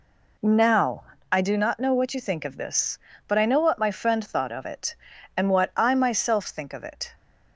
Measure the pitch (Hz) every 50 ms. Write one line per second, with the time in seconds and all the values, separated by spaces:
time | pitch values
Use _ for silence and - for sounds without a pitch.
0 | _ _ _ _ _ _ _ _ - 214 214 220 220 233 226 202 156 131 113 -
1 | - - - _ - _ 190 185 190 196 208 202 208 226 - - 254 269 262 254
2 | 254 - - 262 - - 175 156 - 139 135 143 127 - - - - - - _
3 | _ - - - _ - 208 214 214 226 254 302 320 330 269 - 214 214 196 -
4 | - 233 226 226 208 - - 147 131 123 120 131 - - - _ - - - _
5 | - - - - - - _ - 196 196 190 185 185 - _ - 220 247 262 262
6 | 254 247 220 - - - 226 208 - - - - 147 139 - - - - - _
7 | - - - _ _ _ _ _ _ _ _